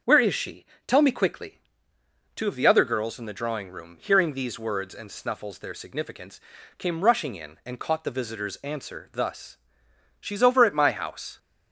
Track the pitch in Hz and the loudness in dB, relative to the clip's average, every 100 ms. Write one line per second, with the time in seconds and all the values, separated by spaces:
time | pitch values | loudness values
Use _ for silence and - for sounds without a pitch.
0 | - 277 233 135 - 87 _ _ - 269 | 6 4 4 -2 -8 -12 _ _ 2 4
1 | 285 - 185 - 85 _ _ _ _ _ | 4 2 -2 0 -14 _ _ _ _ _
2 | _ _ _ - 220 127 147 214 127 113 | _ _ _ -6 -6 2 6 6 4 0
3 | 113 - 110 101 117 113 95 90 85 85 | -2 -6 -10 -4 -4 -4 -6 -12 -14 -16
4 | - 196 170 135 127 110 113 101 95 110 | 2 4 4 -2 -6 -4 -2 -2 -4 -10
5 | 107 - 123 107 104 95 101 87 92 139 | -14 -8 -8 -6 -8 -10 -12 -12 -10 -8
6 | - - 92 - - - - _ 180 165 | -8 -10 -16 -18 -20 -20 -20 _ -4 2
7 | 202 226 147 92 78 76 123 123 - 160 | 2 2 -4 -8 -14 -14 -12 -10 -2 -2
8 | 143 123 113 107 101 - 139 147 - 85 | -2 -4 -6 -6 -6 -6 -8 -8 -10 -14
9 | 87 120 110 - - - _ _ _ _ | -10 -4 -4 -4 -20 -20 _ _ _ _
10 | _ _ - 202 247 247 226 151 143 95 | _ _ -10 4 4 6 4 6 2 2
11 | 80 - - - _ _ _ | -8 -8 -16 -16 _ _ _